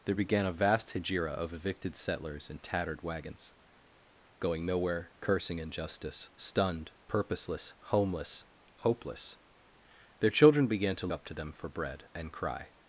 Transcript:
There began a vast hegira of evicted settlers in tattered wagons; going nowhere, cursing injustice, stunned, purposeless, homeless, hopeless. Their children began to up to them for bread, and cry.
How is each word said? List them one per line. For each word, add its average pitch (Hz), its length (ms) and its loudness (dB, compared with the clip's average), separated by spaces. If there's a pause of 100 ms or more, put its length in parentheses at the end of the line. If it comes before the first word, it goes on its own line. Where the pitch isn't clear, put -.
There 101 100 2
began 101 300 2
a 92 60 0
vast 101 400 2
hegira 87 400 -2
of 80 220 -4
evicted 85 420 -4
settlers 78 540 -4
in 73 100 -10
tattered 82 420 -2
wagons; 80 520 -8 (840)
going 85 260 0
nowhere, 90 540 0
cursing 87 400 0
injustice, 80 760 -8
stunned, 87 560 0 (160)
purposeless, - 720 -2
homeless, 92 640 0 (320)
hopeless. - 600 -2 (840)
Their 110 100 6
children 147 380 8
began 98 300 2
to 92 140 -4
up 87 140 -6
to 80 100 -12
them 78 180 -6
for - 160 -10
bread, 73 460 -6
and 80 180 -8
cry. 69 380 -6 (180)